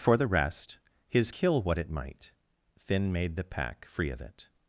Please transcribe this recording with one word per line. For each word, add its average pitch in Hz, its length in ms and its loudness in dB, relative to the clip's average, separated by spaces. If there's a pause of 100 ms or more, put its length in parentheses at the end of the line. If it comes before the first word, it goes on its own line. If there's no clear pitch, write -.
For 117 160 6
the 135 80 2
rest, 80 540 0 (280)
his 117 240 2
kill 160 360 2
what 87 160 2
it 78 100 -4
might, 67 440 -10 (460)
Finn 98 320 0
made 87 240 -2
the 90 80 -4
pack - 440 -8
free 76 240 -4
of 62 100 -10
it. - 280 -16 (200)